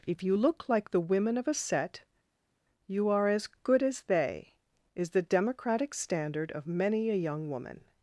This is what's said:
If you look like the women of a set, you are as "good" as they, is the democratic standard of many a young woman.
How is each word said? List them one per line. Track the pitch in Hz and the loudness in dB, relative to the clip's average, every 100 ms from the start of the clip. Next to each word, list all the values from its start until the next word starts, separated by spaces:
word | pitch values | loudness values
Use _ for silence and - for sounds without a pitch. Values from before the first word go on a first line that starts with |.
| - | -6
If | 175 | -4
you | 185 | 2
look | 196 269 330 - | 4 4 0 0
like | 220 - | 0 2
the | 185 | -2
women | 170 190 214 240 | 2 2 2 0
of | 247 | -2
a | |
set, | 294 - 151 165 - _ _ _ _ _ _ _ _ - | -2 -2 -2 -2 -10 _ _ _ _ _ _ _ _ -6
you | 196 208 | -2 2
are | 202 202 | 2 2
as | 208 - | 0 -2
"good" | _ - 254 | _ 2 4
as | 269 254 | 4 -2
they, | - 175 135 80 - _ _ _ _ | 0 2 2 -4 -14 _ _ _ _
is | - 175 | -6 0
the | 190 | 0
democratic | 170 180 214 254 247 226 285 | 2 2 2 -2 -2 -2 -2
standard | - - 170 151 151 160 | -6 -4 -2 -2 -4 -6
of | 151 147 | -8 -4
many | 175 196 220 220 | -2 0 0 0
a | 202 | 0
young | 165 151 156 | -2 -4 -6
woman. | 131 - - _ _ | -8 -8 -16 _ _